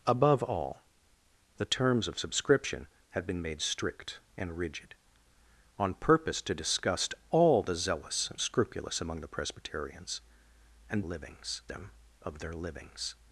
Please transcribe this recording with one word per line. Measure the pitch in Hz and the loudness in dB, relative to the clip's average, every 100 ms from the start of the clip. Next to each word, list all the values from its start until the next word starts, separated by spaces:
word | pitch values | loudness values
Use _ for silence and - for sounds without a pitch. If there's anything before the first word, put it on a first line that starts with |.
| - | 2
Above | 123 147 139 | 6 6 6
all, | 127 95 67 - _ _ _ _ _ _ _ - | 2 -2 -4 -8 _ _ _ _ _ _ _ -6
the | |
terms | 107 - 127 123 87 | -2 4 4 4 2
of | - | -6
subscription | - - - 139 - 64 67 _ _ | -4 -4 4 4 4 -6 -10 _ _
had | 92 87 | -4 -2
been | 90 | -2
made | 82 76 | -4 -4
strict | - - 98 - - - _ | -4 -2 -2 -4 -14 -14 _
and | - 90 82 | -8 -6 -4
rigid, | 85 - - - _ _ _ _ _ _ _ - | -4 -6 -16 -20 _ _ _ _ _ _ _ -2
on | 98 | 0
purpose | 87 - 160 160 80 | 2 6 6 4 -4
to | - | -4
disgust | 80 80 - 104 87 - - - | -4 -2 0 0 0 -2 -6 0
all | 160 170 120 | 6 8 6
the | 92 | 4
zealous | 85 87 80 - - - | -2 -2 -2 -4 -4 -4
and | - | -4
scrupulous | - - 107 - 73 - | -2 0 0 -2 -6 -6
among | 82 82 | -4 -6
the | 73 | -6
Presbyterians, | - 73 - - 76 69 67 87 - - - - - - - - | -6 -6 -8 -8 -8 -8 -12 -10 -10 -12 -20 -20 -20 -20 -20 -4
and | 107 | -4
livings | 82 85 71 82 - - - | -2 -8 -10 -14 -10 -10 -10
them | - 95 - - _ | -12 -12 -18 -20 _
of | 92 76 | -10 -8
their | 82 | -8
livings. | 82 85 71 - - - - - | -6 -8 -8 -16 -10 -10 -10 -20